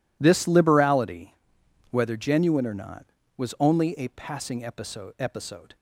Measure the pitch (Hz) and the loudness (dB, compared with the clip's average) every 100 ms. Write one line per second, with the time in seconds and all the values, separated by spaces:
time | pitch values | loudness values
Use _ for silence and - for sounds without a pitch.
0 | _ _ 143 180 - 170 165 147 143 139 | _ _ 4 4 4 4 6 4 4 2
1 | 104 87 98 _ _ _ _ _ _ 123 | 0 -10 -16 _ _ _ _ _ _ -2
2 | 117 110 143 151 175 151 120 101 92 87 | -2 -4 0 2 2 0 -2 -8 -12 -16
3 | - _ _ - 123 - 143 165 160 151 | -20 _ _ -8 -8 2 2 4 0 -4
4 | 127 - - 156 - 120 117 - 107 113 | -10 -10 -12 -12 -8 -8 -10 -12 -14 -12
5 | 95 - 127 110 - 98 - - | -16 -6 -6 -6 -14 -16 -20 -20